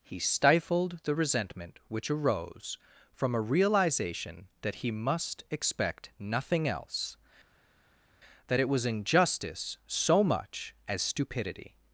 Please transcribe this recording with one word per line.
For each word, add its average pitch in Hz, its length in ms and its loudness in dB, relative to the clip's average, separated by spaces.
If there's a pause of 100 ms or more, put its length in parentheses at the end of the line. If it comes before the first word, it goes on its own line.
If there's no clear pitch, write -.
He - 160 -10
stifled 170 840 2
the 147 120 0
resentment 107 720 -2
which 110 220 -6
arose 123 680 -2 (360)
from 127 220 0
a 113 60 0
realization 117 1040 0 (140)
that 104 140 -2
he 117 160 -2
must 120 600 -4
expect - 680 -2
nothing 131 500 0
else, - 500 -4 (1300)
that 127 140 2
it 131 80 2
was 131 180 2
injustice 110 1000 0
so - 380 4
much - 500 -2 (140)
as 98 140 -2
stupidity. - 760 -4 (180)